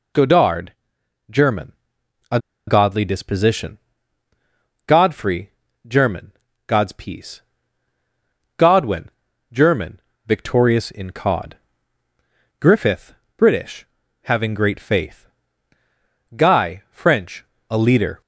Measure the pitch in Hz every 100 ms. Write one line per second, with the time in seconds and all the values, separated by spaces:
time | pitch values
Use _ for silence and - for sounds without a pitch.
0 | _ 147 131 175 113 85 87 _ _ _
1 | _ _ _ 113 143 98 - _ _ _
2 | _ _ _ 120 _ _ - 107 101 101
3 | 98 95 - 98 110 107 82 - _ _
4 | _ _ _ _ _ _ _ _ - 156
5 | 180 - 104 87 101 _ _ _ 117 127
6 | 127 90 92 _ _ _ - 110 101 -
7 | - 85 - - _ _ _ _ _ _
8 | _ _ _ _ _ - 165 190 131 85
9 | 71 _ _ _ _ 117 160 139 82 92
10 | _ _ - 110 - 123 123 117 - -
11 | 92 - 104 85 82 - _ _ _ _
12 | _ _ _ _ _ _ 151 214 113 90
13 | - _ _ _ 220 104 - - _ _
14 | _ _ - 120 110 107 104 95 - 101
15 | 80 - _ _ _ _ _ _ _ _
16 | _ _ _ 113 165 160 87 98 _ _
17 | 175 127 87 - _ _ _ 113 117 123
18 | 92 95